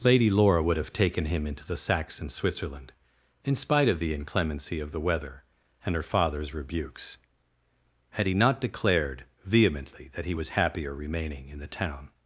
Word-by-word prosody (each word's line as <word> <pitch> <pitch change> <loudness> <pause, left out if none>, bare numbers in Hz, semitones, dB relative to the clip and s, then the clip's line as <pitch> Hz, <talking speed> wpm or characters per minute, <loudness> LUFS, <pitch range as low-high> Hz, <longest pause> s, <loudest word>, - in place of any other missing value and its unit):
Lady 125 -3 +7
Laura 100 -5 +6
would 85 0 +2
have 75 - -4
taken - - +1
him 75 -1 -1
into 75 -1 -7
the - - -5
Saxon - - -2
Switzerland, 70 -2 -4 0.5
in 140 0 +2
spite 145 +1 +4
of 85 -8 +2
the 80 -2 -1
inclemency 75 +2 -3
of 75 -1 -7
the 80 - -4
weather 75 -5 -2 0.4
and 90 - -1
her 80 - -1
father's 75 -3 0
rebukes, 75 0 -6 0.9
had 105 - 0
he 95 - +1
not 120 +8 +4
declared 85 - +1 0.2
vehemently 95 -10 +2
that - - -6
he 90 - -2
was 80 -2 -4
happier 70 -1 0
remaining 75 -2 -6
in 75 - -13
the 75 +1 -10
town. 70 -6 -6
80 Hz, 170 wpm, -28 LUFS, 75-95 Hz, 0.9 s, Lady